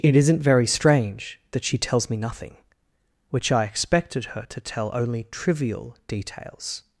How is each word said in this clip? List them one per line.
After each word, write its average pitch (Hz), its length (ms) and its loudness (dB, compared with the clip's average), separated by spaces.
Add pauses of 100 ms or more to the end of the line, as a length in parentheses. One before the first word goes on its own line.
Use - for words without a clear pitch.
It 147 120 6
isn't 151 260 6
very 131 240 6
strange 113 720 2 (120)
that 131 120 -4
she - 140 -2
tells - 320 0
me 113 80 -2
nothing 110 400 -10 (720)
which - 220 -2
I 113 140 4
expected 135 600 -2
her 110 240 -12
to - 100 -12
tell 107 340 -6
only 120 380 -4
trivial 123 640 -4 (120)
details. - 760 -10 (160)